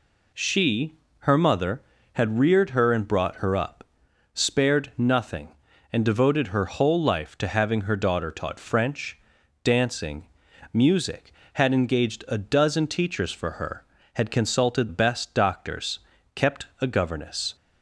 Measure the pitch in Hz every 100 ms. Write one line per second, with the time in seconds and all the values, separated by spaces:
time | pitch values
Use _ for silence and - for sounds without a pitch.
0 | _ _ _ - - 196 170 107 156 -
1 | _ _ - 143 170 98 90 117 _ _
2 | _ - 113 110 147 190 196 127 120 117
3 | 101 98 92 - 98 95 80 _ - _
4 | _ _ _ - - - 139 147 139 -
5 | 123 127 - 82 73 _ _ _ _ 117
6 | 113 107 135 151 113 101 90 - 139 170
7 | 151 85 76 - 98 107 107 110 98 104
8 | 101 87 82 - 76 - - 117 120 143
9 | - - _ _ _ _ - 120 123 -
10 | 78 76 - _ _ - - 113 135 185
11 | - - - _ - - 135 131 120 123
12 | 117 - - 113 95 143 151 156 151 -
13 | 175 - 87 - 85 - 78 - _ _
14 | _ - 117 - 107 - 123 - 113 85
15 | 113 120 - - 98 85 - 80 - -
16 | _ _ _ - 135 - - _ 135 104
17 | 85 80 71 - - - _ _